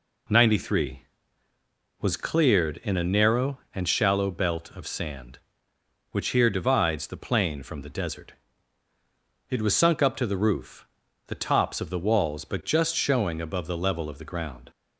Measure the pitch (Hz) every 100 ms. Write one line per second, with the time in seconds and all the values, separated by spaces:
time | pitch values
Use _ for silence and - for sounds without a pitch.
0 | _ _ - 110 117 104 - 98 69 67
1 | _ _ _ _ _ _ _ _ _ _
2 | 101 - - 160 147 98 80 76 107 92
3 | 87 101 107 120 135 135 _ 98 90 -
4 | 101 101 98 85 90 85 - - - -
5 | 80 69 60 - _ _ _ _ _ _
6 | _ 104 - 123 120 95 95 127 85 80
7 | - - - 117 90 73 67 73 71 85
8 | 87 - - - _ _ _ _ _ _
9 | _ _ _ _ _ 123 107 - 170 160
10 | 139 - 110 95 107 76 - - _ _
11 | _ _ _ - - 139 85 - 80 90
12 | 95 110 80 76 - 95 - 156 160 -
13 | - 131 95 80 82 92 82 85 95 82
14 | 78 71 80 87 78 62 67 _ _